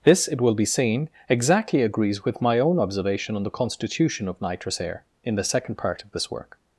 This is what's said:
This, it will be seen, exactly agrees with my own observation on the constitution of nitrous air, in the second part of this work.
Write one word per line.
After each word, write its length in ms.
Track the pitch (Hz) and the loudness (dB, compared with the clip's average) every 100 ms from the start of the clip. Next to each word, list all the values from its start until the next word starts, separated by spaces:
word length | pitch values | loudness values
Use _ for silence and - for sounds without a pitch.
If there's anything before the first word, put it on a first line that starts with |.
This, 240 | 143 185 - | 8 6 2
it 140 | 139 | 2
will 140 | 120 | 2
be 100 | 107 | 4
seen, 440 | 107 - 120 117 156 - - | 0 2 0 0 -4 -10 0
exactly 540 | 120 120 196 214 151 | 0 4 2 2 2
agrees 420 | 113 113 104 101 | 2 2 0 0
with 160 | 123 - | -4 0
my 160 | 123 117 | 2 2
own 220 | 147 180 | 2 2
observation 580 | 98 98 95 98 - 107 | 0 -2 -2 -2 -4 -4
on 80 | |
the 60 | 101 | -4
constitution 800 | - 131 - 110 - 160 - 95 | -4 -4 -4 -6 0 0 0 -6
of 100 | 87 | -4
nitrous 400 | 92 90 95 - | -6 -6 -6 -6
air, 240 | 85 85 _ _ | -6 -8 _ _
in 120 | 120 104 | -2 -2
the 80 | |
second 320 | 95 131 - 110 | 0 -2 -4 -4
part 280 | 98 87 | -4 -4
of 80 | - | -8
this 180 | - - | -8 -8
work. 300 | - - - _ | -10 -12 -20 _